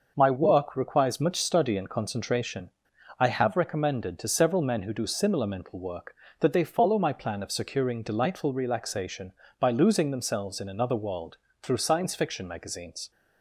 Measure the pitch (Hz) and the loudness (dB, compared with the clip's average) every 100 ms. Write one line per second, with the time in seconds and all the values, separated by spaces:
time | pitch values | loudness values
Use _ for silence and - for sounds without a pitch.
0 | _ - 135 131 156 147 - 135 127 147 | _ 4 4 6 6 6 4 -4 0 2
1 | 131 - 156 - - 175 131 98 95 - | 2 2 -2 0 0 2 2 0 -2 -6
2 | 104 120 - 123 117 98 90 _ _ _ | -4 -6 -2 -2 -2 -8 -12 _ _ _
3 | - - 127 110 107 175 165 156 147 131 | -20 0 0 4 2 2 0 0 0 0
4 | 95 90 110 - 165 180 135 117 95 110 | -4 -6 -4 2 4 4 0 -2 -4 -4
5 | 110 - 208 175 104 95 87 95 90 87 | -4 0 0 0 -2 -4 -10 -10 -8 -8
6 | - _ - _ 160 180 156 - 175 214 | -12 _ -20 _ 2 2 0 2 2 4
7 | 165 135 120 101 98 - 110 135 127 117 | 0 -2 -6 -6 -6 -6 -2 -2 -2 -2
8 | 110 110 135 180 151 131 123 117 - 104 | -4 0 -2 0 -4 -2 -2 -2 -4 -6
9 | 92 - 92 _ - _ 127 117 196 202 | -6 -8 -12 _ -20 _ 2 6 4 6
10 | 147 135 - 110 101 - 98 95 123 120 | 0 -2 -4 -4 -4 -8 -8 -2 0 0
11 | 104 90 82 - _ _ - 123 - 160 | -2 -6 -8 -16 _ _ -2 -2 2 0
12 | 180 - 151 - 92 85 85 90 87 - | 0 -4 -4 -4 -10 -10 -10 -12 -12 -14
13 | - _ _ _ | -16 _ _ _